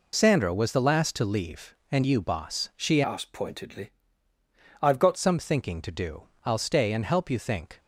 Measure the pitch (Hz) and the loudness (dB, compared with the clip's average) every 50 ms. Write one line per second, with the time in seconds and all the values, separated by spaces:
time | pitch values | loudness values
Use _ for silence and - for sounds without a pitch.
0 | _ _ - - - 220 208 160 104 87 87 98 117 113 - 139 123 139 156 160 | _ _ 0 4 6 6 6 6 4 0 0 0 -2 0 0 2 2 2 2 2
1 | 160 - - - 123 101 104 104 87 - 76 - - - _ _ _ _ - 139 | 0 -2 -2 -4 -2 -2 0 -2 -4 -4 -10 -14 -18 -20 _ _ _ _ 0 0
2 | 131 135 139 113 87 - 85 80 80 - - - - - _ - - - 165 147 | 2 2 2 0 2 0 -4 -4 -4 -8 -6 -6 -6 -8 _ -8 -2 0 2 2
3 | 139 123 117 - - _ - - 98 - - - - - - 98 98 - _ _ | 2 0 -4 -8 -12 _ -8 -8 -8 -8 -8 -12 -14 -14 -12 -12 -14 -14 _ _
4 | _ _ _ _ _ _ _ _ _ _ _ _ _ - - - - 143 139 127 | _ _ _ _ _ _ _ _ _ _ _ _ _ -20 -8 2 2 2 4 6
5 | - 185 170 - - 190 180 151 - - 156 131 - - 85 82 - - 82 - | 4 4 4 4 0 0 0 0 0 -2 -2 -2 0 -4 -6 -6 -8 -8 -6 -6
6 | 92 80 - - - _ _ _ _ 127 113 110 - - - 151 120 101 107 110 | -6 -6 -6 -12 -18 _ _ _ _ -2 -2 -2 -2 0 2 2 2 2 0 -2
7 | 110 - 165 185 175 - 135 107 - - 113 87 80 - - - _ | 0 0 0 -2 0 -2 -4 -4 -2 -4 -4 -4 -6 -12 -18 -20 _